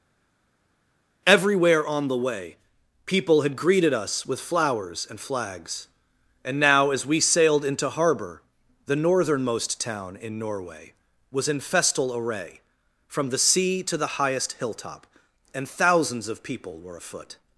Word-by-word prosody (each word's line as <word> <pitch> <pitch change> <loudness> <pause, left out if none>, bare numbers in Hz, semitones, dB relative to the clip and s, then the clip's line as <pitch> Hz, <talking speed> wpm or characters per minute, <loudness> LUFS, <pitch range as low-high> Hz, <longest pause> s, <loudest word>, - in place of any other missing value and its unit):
Everywhere 185 -5 +5
on 145 -2 -3
the 130 -1 -2
way 95 -10 -6 0.5
people 165 -5 +3
had 145 -2 -3
greeted 175 -2 +3
us - - -3
with - - -5
flowers - - -2
and - - -15
flags, - - -8 0.6
and 130 +3 -5
now, 140 -1 +6
as 130 -2 -2
we 155 +3 +1
sailed 155 -2 +4
into 140 +1 -2
harbor, 135 - -2 0.4
the 140 - -1
northernmost 150 -7 0
town 100 -4 -7
in 110 -1 -11
Norway 105 -5 -10 0.4
was 135 +1 -2
in 150 -2 -2
festal 175 -5 +1
array 115 -2 -7 0.5
from 145 -3 -4
the 130 - -3
sea 185 +6 +4
to 175 -2 -2
the 150 -2 -4
highest 135 -2 -1
hilltop, - - -10 0.5
and 135 0 -7
thousands 145 - +1
of 110 - -9
people - - -11
were 85 +1 -16
afoot. - - -15
140 Hz, 140 wpm, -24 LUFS, 120-165 Hz, 0.6 s, now